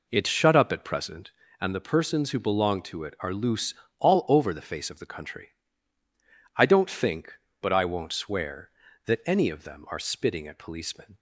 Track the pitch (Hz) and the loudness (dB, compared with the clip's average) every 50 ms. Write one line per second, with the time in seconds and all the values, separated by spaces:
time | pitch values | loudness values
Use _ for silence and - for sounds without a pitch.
0 | _ _ - 104 98 - - - - 160 156 151 123 - 87 - - - 76 73 | _ _ -2 0 0 0 0 4 6 6 8 6 4 4 -2 -6 -4 -6 -6 -6
1 | - - 82 82 - - _ _ _ _ _ _ - 95 95 92 - - - 160 | -6 -8 -12 -16 -18 -20 _ _ _ _ _ _ -6 -4 -4 -6 -4 0 0 0
2 | 160 - - 151 147 135 - 120 104 110 104 104 107 104 101 95 - - - 82 | 2 2 0 -2 -2 -2 -4 -2 0 0 2 2 2 2 2 0 -4 -8 -10 -10
3 | 78 73 - _ - 92 95 101 113 123 113 104 - - - - - _ _ _ | -10 -10 -10 _ -6 -6 -4 -2 0 0 0 -2 -4 -8 -8 -10 -20 _ _ _
4 | - 151 190 180 - - 139 151 135 101 85 78 - - - 76 71 - 76 - | 4 4 4 4 4 4 4 4 4 2 -4 -4 -8 -10 -8 -8 -8 -10 -10 -12
5 | - _ - - 80 - - - - _ _ _ _ _ _ _ _ _ _ _ | -16 _ -14 -14 -12 -14 -14 -16 -18 _ _ _ _ _ _ _ _ _ _ _
6 | _ _ _ _ _ _ - _ _ _ _ - 123 135 196 196 190 - - - | _ _ _ _ _ _ -20 _ _ _ _ 4 6 6 6 4 4 0 -2 -2
7 | - 104 80 80 - - - _ _ _ _ _ - 95 92 95 90 87 87 87 | -2 -2 -2 -4 -10 -16 -20 _ _ _ _ _ -2 2 2 2 2 0 -2 -4
8 | 80 82 - - - - 101 92 80 71 69 69 - _ _ _ _ - _ _ | -6 -6 -8 -8 -6 -4 -4 -4 -4 -6 -8 -14 -18 _ _ _ _ -20 _ _
9 | _ - 117 - - 165 185 208 160 92 78 76 - 76 71 71 73 - - 73 | _ -2 -2 -2 0 -2 0 0 0 0 -2 -6 -12 -16 -16 -16 -12 -10 -10 -8
10 | - - - _ - 117 - 82 76 73 73 _ - - 82 82 82 - - - | -6 -6 -6 _ -2 -2 -2 -2 -10 -10 -16 _ -14 -12 -12 -10 -10 -10 -12 -12
11 | - - 98 _ | -20 -20 -20 _